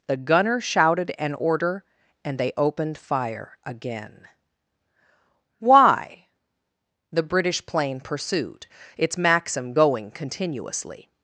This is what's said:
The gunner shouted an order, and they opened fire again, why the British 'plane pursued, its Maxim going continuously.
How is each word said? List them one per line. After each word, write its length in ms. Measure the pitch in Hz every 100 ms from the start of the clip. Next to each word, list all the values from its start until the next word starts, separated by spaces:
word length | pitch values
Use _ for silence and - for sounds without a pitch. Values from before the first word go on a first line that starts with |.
| -
The 100 | 135
gunner 420 | 131 165 208 247
shouted 540 | - 190 160 170 175 -
an 160 | 151
order, 500 | 147 165 160 175 190 _ _ _ _
and 140 | 151 135
they 140 | 127 -
opened 400 | 147 147 156 151
fire 600 | - 139 120 107 104 -
again, 600 | - 117 127 110 104 101 - _ _ _ _ _ _ _ _ _ _ _ _ _
why 680 | 226 269 247 123 - - _ _ _ _ _ _ _ _ _
the 120 | 160
British 420 | 160 180 180 170
'plane 340 | - 165 139 131
pursued, 680 | - 143 - 180 104 - - - - -
its 200 | 160 185
Maxim 560 | 170 170 - 139 123
going 400 | 127 151 120 104
continuously. 1000 | - 143 - 185 127 82 - - 73 - _